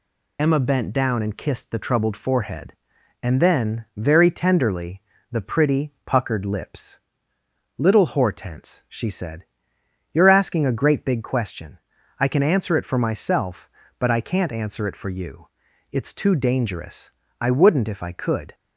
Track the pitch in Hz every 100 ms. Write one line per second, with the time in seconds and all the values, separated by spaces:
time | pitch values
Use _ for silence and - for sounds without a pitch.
0 | _ _ _ - 156 156 127 131 95 127
1 | 135 120 107 - - 127 - 113 - 120
2 | 110 107 - 131 101 82 69 _ _ _
3 | _ _ 120 131 175 156 110 113 - -
4 | 120 156 175 170 185 180 120 90 87 95
5 | _ _ _ 117 - - 147 135 147 _
6 | - 131 - 107 98 98 - - - -
7 | _ _ _ _ _ _ _ - 160 214
8 | 165 147 117 - 98 76 - - _ -
9 | 110 - 85 82 _ _ _ _ _ _
10 | _ 151 190 196 190 170 143 117 143 151
11 | - 120 - 127 107 - 78 92 _ _
12 | _ _ 139 143 143 185 - 156 - 127
13 | 113 107 - 175 95 - - _ _ _
14 | 123 117 - 185 170 117 107 - 104 -
15 | 101 92 85 80 - _ _ _ _ 139
16 | - - 202 170 123 131 110 87 76 -
17 | - _ _ _ 120 127 196 156 110 98
18 | 87 87 - 117 73 _ _